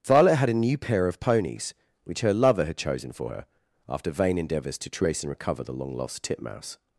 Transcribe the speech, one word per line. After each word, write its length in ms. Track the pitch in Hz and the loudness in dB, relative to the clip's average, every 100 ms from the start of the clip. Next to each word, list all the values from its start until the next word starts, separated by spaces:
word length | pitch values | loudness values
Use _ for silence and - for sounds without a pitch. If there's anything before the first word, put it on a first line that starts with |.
Violet 320 | - 135 180 | 6 8 8
had 140 | 156 131 | 6 2
a 60 | |
new 240 | 113 117 143 | 2 0 -2
pair 300 | - 104 90 | 0 2 2
of 120 | - | 0
ponies, 540 | - 117 82 53 - - _ _ | 2 2 0 -6 -12 -14 _ _
which 180 | - 85 | -12 -2
her 120 | 113 | 0
lover 300 | 104 131 98 | 4 4 4
had 140 | 78 78 | 0 -2
chosen 340 | 76 65 62 | -4 -4 -6
for 200 | - 60 | -8 -8
her, 180 | 52 - _ _ _ - | -8 -14 _ _ _ -8
after 240 | 69 87 | -6 -4
vain 260 | 76 92 90 | 0 2 2
endeavours 400 | 80 80 67 - | -2 -4 -4 -8
to 100 | - | -10
trace 340 | - 87 78 | -2 0 0
and 60 | 71 | -6
recover 340 | 71 - 67 | -6 -4 -4
the 100 | 60 | -6
long 220 | 64 67 | -8 -6
lost 280 | 62 64 - | -6 -8 -8
Titmouse. 540 | - - 57 52 - - _ | -8 -6 -8 -12 -16 -18 _